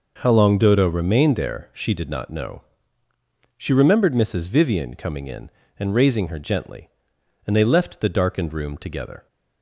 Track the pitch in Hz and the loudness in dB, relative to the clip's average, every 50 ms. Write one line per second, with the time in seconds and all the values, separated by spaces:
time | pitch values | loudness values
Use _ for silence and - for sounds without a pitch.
0 | _ _ _ - - 127 117 110 104 101 101 98 107 104 101 98 95 87 82 85 | _ _ _ -2 0 2 4 6 6 4 4 4 4 4 6 4 2 2 0 -2
1 | 85 90 104 123 151 156 123 90 71 58 57 - - _ _ - - - 101 82 | 0 0 2 2 2 2 2 0 -4 -6 -6 -10 -14 _ _ -10 -6 -6 -4 -4
2 | 82 69 73 65 - - 76 78 65 50 50 - _ _ _ _ _ _ _ _ | -6 -8 -8 -10 -8 -10 -10 -10 -10 -10 -12 -16 _ _ _ _ _ _ _ _
3 | _ _ _ _ _ _ _ _ _ _ _ _ - - 135 131 139 156 196 226 | _ _ _ _ _ _ _ _ _ _ _ _ -2 2 4 6 6 6 6 4
4 | 208 170 127 120 110 - - 90 85 90 104 147 170 139 107 85 69 60 64 - | 2 2 2 0 0 0 -2 -6 -6 0 0 0 0 2 0 -2 -4 -6 -10 -8
5 | - 90 76 69 69 67 60 55 57 57 _ _ _ _ _ _ 101 98 98 117 | -8 -8 -6 -6 -8 -10 -10 -12 -14 -18 _ _ _ _ _ _ -6 -2 0 2
6 | 139 139 120 113 92 80 82 76 73 - 107 87 - - 53 - - _ _ _ | 2 2 2 0 -4 -4 -6 -10 -6 -4 -4 -4 -4 -10 -18 -20 -20 _ _ _
7 | _ _ _ _ _ _ _ _ _ - 104 107 107 113 139 180 175 - - _ | _ _ _ _ _ _ _ _ _ 0 2 2 4 4 4 2 0 -2 -8 _
8 | - 101 87 101 92 92 - - 87 78 76 78 73 73 73 - - 87 71 73 | -4 -2 0 0 0 0 -2 -4 -6 -4 -4 -6 -6 -6 -8 -10 -12 -10 -10 -10
9 | 64 - - - _ _ _ _ _ _ _ _ | -10 -12 -14 -20 _ _ _ _ _ _ _ _